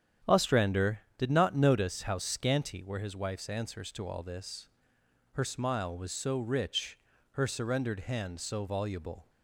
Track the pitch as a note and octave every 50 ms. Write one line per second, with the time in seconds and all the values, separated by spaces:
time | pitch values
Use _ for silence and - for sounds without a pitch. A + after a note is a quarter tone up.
0 | _ _ _ _ - - F#3 F#3+ - - C#3 A#2+ G#2 G2 F#2+ G2 G2 G2+ A2 -
1 | _ _ _ - C3 B2 C#3+ D#3+ F3+ F#3 - C#3 C#3 C#3 C3 G#2+ F#2+ F2+ - -
2 | - - G2 F2+ - - - - - B2 C3+ D3 C#3+ - - F#2+ F2+ G2 G2 G2
3 | G#2 G2+ F#2+ F#2+ G2 F#2+ F#2+ - - - G#2 A2 A2+ - - G#2+ F#2 - - -
4 | G2 F2+ F#2 F2+ F2 F2+ F2 F#2 F#2+ - - - - _ _ _ _ _ _ _
5 | _ _ _ _ _ _ _ - C3 - - - B2+ B2+ C3 A2 F#2+ F2 F2 F2
6 | F#2 F2+ - - - C3+ C3+ C3 A#2 A2 C3+ C3+ G2+ - - - - - - _
7 | _ _ _ _ _ _ _ - C3+ - - - A#2+ A2+ B2+ C3+ C3 A#2 G#2+ F#2+
8 | F2 - B2+ A#2 G2+ F2+ F2 F2 - - A2+ G#2+ G2+ F#2+ G2+ G2 G#2 G#2+ F#2+ F2
9 | D#2 F2 F2 F2+ - _ _ _